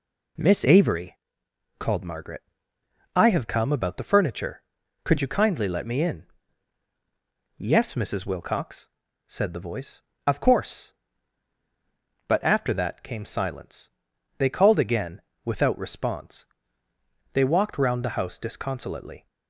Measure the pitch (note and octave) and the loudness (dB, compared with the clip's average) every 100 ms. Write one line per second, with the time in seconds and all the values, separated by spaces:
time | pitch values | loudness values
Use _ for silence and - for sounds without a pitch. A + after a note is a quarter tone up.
0 | _ _ _ - D#3+ G3+ - F#3 C#3 E2+ | _ _ _ 0 4 4 8 6 6 -2
1 | F2 _ _ _ _ _ _ _ - G#2 | -6 _ _ _ _ _ _ _ -4 -2
2 | F2+ E2 D#2+ D#2+ _ _ _ _ _ _ | -4 -10 -10 -14 _ _ _ _ _ _
3 | _ - A3+ F3+ A2+ A2+ A#2+ C#3+ F2+ - | _ 4 4 4 0 -2 0 0 -2 -4
4 | - G3+ E3 - F2+ - _ _ _ _ | 4 4 4 -2 -6 -6 _ _ _ _
5 | - D#3+ C3+ - G#3+ D3 G2+ F2+ A2+ B2+ | 0 0 2 0 0 2 -2 -2 -2 -2
6 | E3 F2 - _ _ _ _ _ _ _ | -2 -4 -14 _ _ _ _ _ _ _
7 | _ _ _ _ _ _ G#2 F3 A#3+ - | _ _ _ _ _ _ 0 2 2 -4
8 | G#2 G2 G#2+ F2+ - A2 D#3+ - - _ | -2 -4 -4 -6 -4 -6 -6 -16 -20 _
9 | _ _ _ - G2 F2 F2+ G2+ C#3 - | _ _ _ -4 -4 -4 -8 -10 -12 -18
10 | _ _ - C#3 - A3+ - - - _ | _ _ -2 4 4 4 2 -10 -12 _
11 | _ _ _ _ _ _ _ _ _ _ | _ _ _ _ _ _ _ _ _ _
12 | _ _ - G#2+ D3 G#3+ - F#2 F2+ - | _ _ -2 0 2 0 0 -2 -4 -6
13 | - A2+ G2+ - F#2 C#2+ - - - _ | -12 -10 -6 -4 -4 -6 -16 -18 -20 _
14 | _ _ _ _ C3+ - G3+ F3+ G#2 A2+ | _ _ _ _ -4 4 4 6 2 0
15 | F2 F2+ _ _ - G#2+ C#3 - F#2+ - | -2 -10 _ _ -6 0 0 0 -6 -4
16 | B2 F2 - - - _ _ _ _ _ | -6 -6 -10 -18 -20 _ _ _ _ _
17 | _ _ _ C3+ C3+ E3+ G#3 - C3 B2 | _ _ _ 0 2 2 0 0 0 0
18 | A#2+ - F#2 - A2+ - - C3 - D#2 | -2 -4 -6 -6 -8 -6 -6 -6 -6 -8
19 | G1+ D2 _ _ | -10 -16 _ _